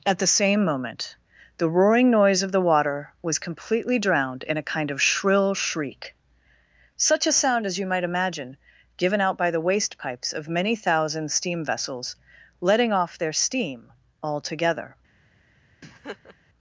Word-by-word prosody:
At 195 -2 +1
the 190 - -1
same 200 +2 +4
moment 130 - -5 0.4
the 165 - +1
roaring 210 +9 +5
noise 200 -4 +5
of 195 -1 -4
the 195 -1 +2
water 150 -4 +1
was 160 -3 -1
completely 230 +8 -3
drowned 140 - 0
in 155 - -3
a 155 - -6
kind 155 -2 -3
of 140 -1 -6
shrill 195 +3 +3
shriek, 195 - -5 0.8
such 310 +1 +3
a - - +2
sound 245 -7 +3
as 185 -1 -3
you 200 - -4
might 185 -1 -2
imagine 175 -7 -4 0.4
given 185 +3 +1
out 190 -1 +1
by 175 -1 +1
the 165 -1 -2
waste 190 +5 -1
pipes 125 -3 -6
of 155 0 -9
many 180 +7 0
thousand 160 -6 -1
steam 175 -2 -1
vessels, 125 -2 -5 0.5
letting 215 +5 +3
off 180 -4 -1
their 160 -3 -3
steam 155 - -2 0.3
all 150 -1 -4
together. 165 +1 -3
180 Hz, 155 wpm, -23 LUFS, 155-200 Hz, 0.8 s, roaring